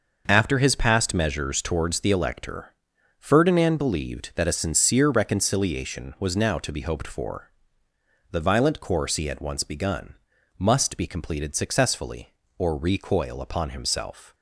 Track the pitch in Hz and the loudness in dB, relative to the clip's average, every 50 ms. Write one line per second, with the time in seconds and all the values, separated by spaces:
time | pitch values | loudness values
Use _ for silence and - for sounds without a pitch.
0 | _ _ _ _ _ - 101 107 113 - 139 123 135 131 - - - 120 110 117 | _ _ _ _ _ 4 4 4 6 4 2 2 4 2 2 4 4 4 4 4
1 | - - - 92 80 78 73 76 69 67 69 - - - 90 85 80 85 87 - | 2 0 0 0 0 0 0 -2 -4 -4 -4 -6 -4 -2 -2 0 0 0 -2 -2
2 | - 101 101 92 80 62 - - - - 85 87 - - _ _ _ _ _ _ | 0 2 2 2 0 -2 -4 -8 -12 -12 -12 -12 -14 -18 _ _ _ _ _ _
3 | _ _ _ _ - - 135 156 170 185 180 170 165 165 160 147 143 131 92 76 | _ _ _ _ 0 4 6 6 6 6 4 4 4 4 2 2 0 0 0 0
4 | 67 62 62 - - - _ - 85 82 80 - - 82 76 - - - 117 127 | -2 -4 -8 -10 -12 -8 _ -2 0 0 0 -2 -2 0 0 2 2 4 4 4
5 | 143 151 123 117 101 - 107 98 - - - 98 101 92 73 65 65 - - - | 4 4 4 2 2 2 0 0 0 0 0 0 0 0 0 -4 -6 -8 -10 -10
6 | 62 67 - _ 98 92 85 101 110 110 90 73 - - 76 76 - 82 80 76 | -12 -12 -8 _ -2 0 2 2 2 2 0 -2 -4 -6 -8 -6 -4 -4 -4 -4
7 | - - - - 62 52 50 - - _ _ _ _ _ _ _ _ _ _ _ | -6 -10 -8 -8 -8 -8 -8 -10 -14 _ _ _ _ _ _ _ _ _ _ _
8 | _ _ _ _ _ _ - 85 78 92 98 113 131 156 147 - - - 95 78 | _ _ _ _ _ _ -6 -2 2 2 4 4 4 2 0 -2 -4 -2 0 0
9 | 71 71 - - 78 73 67 60 73 73 71 69 - - 78 73 95 98 90 - | 0 0 -2 -2 -2 -4 -6 -6 -6 -6 -6 -6 -6 -8 -6 -4 -4 -4 -4 -4
10 | 50 - - _ _ _ _ _ _ _ _ _ 92 104 123 139 - - - - | -8 -16 -20 _ _ _ _ _ _ _ _ _ 2 2 2 2 2 -2 -2 -6
11 | 87 - - 85 - - 80 73 76 76 - - 98 - - - 131 - - - | -6 -4 -4 -8 -6 -4 -4 -4 -4 -4 -4 -6 -4 -2 2 2 2 2 0 -6
12 | 71 60 60 60 58 _ _ _ _ _ _ - 95 85 78 69 76 90 98 92 | -8 -10 -10 -12 -14 _ _ _ _ _ _ -2 -2 -2 0 0 0 0 0 0
13 | - - 101 87 71 62 60 65 65 - - 90 82 69 64 64 62 - - - | 0 0 0 0 0 -2 -6 -10 -10 -6 -4 -4 -4 -4 -6 -6 -4 -4 -4 -4
14 | 107 - - - - - _ _ | -4 -10 -14 -16 -20 -20 _ _